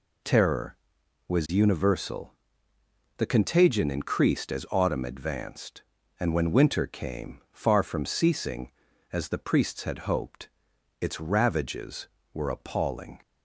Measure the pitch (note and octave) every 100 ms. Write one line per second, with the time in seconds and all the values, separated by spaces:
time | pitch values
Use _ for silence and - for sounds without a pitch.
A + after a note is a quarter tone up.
0 | _ _ - A#2+ F2+ C2 A1+ - _ _
1 | _ _ - F2+ D#2 F#2 G#2+ E2+ G2 F#2
2 | - G1+ - _ _ _ _ _ _ _
3 | _ - A2 A#2 G2+ E3+ F3+ G#2+ D2+ C#2
4 | - - C3 C#2 - C#2 - G2 F#2 C#2
5 | B1+ C2 D2 C2+ G#1 - - - _ _
6 | _ _ F2 E2 E2+ G2 D3 - C2+ -
7 | C2+ A#1 A1 - _ - A#2+ G#2 F#2 D#2+
8 | C#2+ - E3+ E3 - A#1+ B1+ _ _ _
9 | _ F2 - F2 - D#3 - - - C#2
10 | - E2 A#1+ _ - _ _ _ _ _
11 | E2 - D#2+ G#2 A#2 D#2+ C#2+ B1 G#1+ -
12 | - _ _ D#2 C#2+ B1 - G2+ D#2 B1
13 | G1+ - _ _